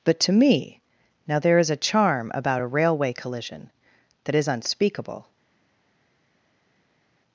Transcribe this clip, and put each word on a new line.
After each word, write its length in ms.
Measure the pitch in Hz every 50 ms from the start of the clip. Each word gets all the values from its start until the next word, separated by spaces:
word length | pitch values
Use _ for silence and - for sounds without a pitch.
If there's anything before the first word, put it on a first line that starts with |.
| _
But 160 | 170 160 -
to 100 | - -
me 500 | 190 220 277 294 202 131 - - - _ _ _ _ _ _ _ _ _ _
now 100 | 156 151
there 220 | 151 143 175 170 175
is 100 | 170 151
a 60 | 151
charm 560 | 135 - - - 214 208 185 147 123 113 110 -
about 280 | 135 123 139 131 127
a 60 | 123
railway 460 | 120 127 147 160 170 165 147 143 127
collision 580 | 120 - - 127 123 120 113 - - 76 - - _ _ _ _ _ _ _ _ _ _ _
that 100 | - 139
is 140 | 151 143 147
unspeakable. 800 | 131 117 110 - - _ 202 202 - - - - 110 101 - _ _ _ _ _ _ _ _ _ _ _ _ _ _ _ _ _ _ _ _ _ _ _ _ _ _ _ _ _ _ _ _ _ _ _ _ _ _ _ _ _